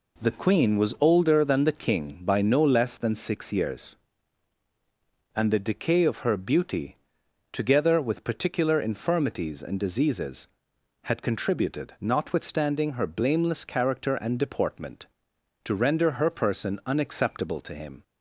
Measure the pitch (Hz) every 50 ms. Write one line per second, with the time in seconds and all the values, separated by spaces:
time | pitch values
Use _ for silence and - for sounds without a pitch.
0 | _ _ _ _ - 113 - - - 180 202 180 131 107 107 101 104 104 - -
1 | 147 160 170 175 175 160 156 151 151 139 139 135 143 151 147 - - - 110 85
2 | 73 73 73 85 87 95 98 101 101 104 120 143 156 143 131 117 123 120 - -
3 | - 113 110 107 - - 107 - - - 104 98 82 71 65 67 - - - _
4 | _ _ _ _ _ _ _ _ _ _ _ _ _ _ _ _ _ _ _ _
5 | _ _ _ _ _ _ _ 110 110 107 107 101 98 110 104 _ - - 170 180
6 | 175 151 117 - - 123 107 92 92 104 135 170 175 - - 87 71 69 - _
7 | _ _ _ _ _ _ _ _ _ _ - - 110 110 135 147 147 165 165 165
8 | 139 117 107 - _ - 113 _ - 180 - - 165 156 156 156 - 110 107 -
9 | - - 175 170 151 117 - - 85 78 73 67 71 - 98 92 101 95 87 113
10 | 147 156 117 92 80 67 67 - - _ _ _ _ _ _ _ _ _ _ _
11 | _ - - - - 127 117 - - - 180 135 104 82 - 76 69 - - _
12 | 95 107 123 143 156 - - 165 - - - 160 147 147 147 143 151 151 135 123
13 | 107 82 80 107 117 131 151 165 170 170 165 - - - - 135 123 135 131 -
14 | - 139 135 - - 113 123 123 135 - - - 98 76 - - 78 67 60 _
15 | - _ _ _ _ _ _ _ _ _ _ _ _ - 107 95 117 139 156 156
16 | 170 160 131 117 147 165 - - 123 104 95 - - 101 98 - _ 127 135 151
17 | 143 - - - 131 117 _ - 98 78 82 73 - - 80 78 76 71 67 58
18 | _ _ _ _